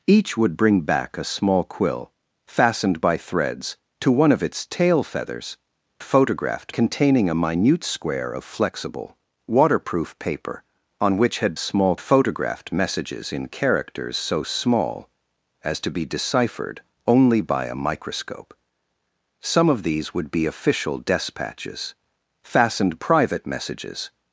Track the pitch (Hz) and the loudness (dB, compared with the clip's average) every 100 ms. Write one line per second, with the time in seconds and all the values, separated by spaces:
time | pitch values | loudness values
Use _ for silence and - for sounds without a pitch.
0 | - 214 202 - 110 80 110 98 76 73 | 8 6 6 2 2 4 6 6 4 0
1 | 64 - 73 - 98 92 85 - 90 62 | -2 -8 -8 0 2 2 0 -2 -2 -2
2 | - _ _ _ _ - 120 110 101 82 | -10 _ _ _ _ 2 2 4 -2 0
3 | 90 82 - 87 69 65 - - _ _ | 0 0 -2 -2 -2 -4 -12 -14 _ _
4 | 135 123 156 131 82 - - - 175 160 | 2 4 4 4 0 -6 -12 -2 2 2
5 | - - - 60 - - _ _ _ _ | 0 -6 -6 -10 -12 -18 _ _ _ _
6 | - 135 127 101 65 58 - - 113 - | 0 2 2 0 -4 -6 -6 -2 0 2
7 | 143 131 92 82 82 85 113 170 - - | 4 4 2 2 0 2 2 2 -2 -6
8 | 85 67 62 62 - - 101 - 71 65 | -4 -4 -6 -8 -10 -4 -4 -2 -10 -10
9 | 50 _ _ _ - 117 156 113 - 87 | -12 _ _ _ 0 4 4 2 0 -4
10 | 78 - 95 73 - - _ _ _ _ | -4 -6 -6 -6 -8 -12 _ _ _ _
11 | 104 95 117 - 107 80 - 101 95 85 | 0 2 0 2 -4 -4 -4 2 2 0
12 | - 135 113 - 62 - - 82 92 - | 2 4 4 -2 -6 -6 -4 -2 -2 -4
13 | 69 58 - 69 65 - 139 87 - - | -6 -10 -8 -8 -8 -4 0 0 -2 -10
14 | 62 - - 82 67 - 123 117 67 52 | -8 -8 -4 -4 -4 -4 0 0 0 -6
15 | - _ _ _ _ _ 76 78 - 78 | -16 _ _ _ _ _ -6 -4 -4 -6
16 | 80 73 - 131 120 - - - _ _ | -6 -6 -2 0 0 -4 -10 -10 _ _
17 | - 123 131 113 80 69 62 65 71 76 | 2 6 6 4 0 -2 -2 -4 -4 -6
18 | - - - - - - _ _ _ _ | -8 -12 -12 -14 -16 -20 _ _ _ _
19 | _ _ _ _ - 165 165 123 85 78 | _ _ _ _ 0 2 4 2 0 -2
20 | 76 90 76 82 78 - - - - 67 | -2 -6 -2 -2 -2 0 -2 0 -4 -4
21 | 62 87 - - 57 - - - - _ | 0 0 -2 -8 -10 -8 -14 -12 -14 _
22 | _ _ _ _ - 131 117 - 95 80 | _ _ _ _ -2 2 2 2 -2 -2
23 | - 165 107 80 69 67 - 69 50 50 | 0 2 2 -2 -6 -8 -8 -10 -10 -12
24 | - _ _ | -14 _ _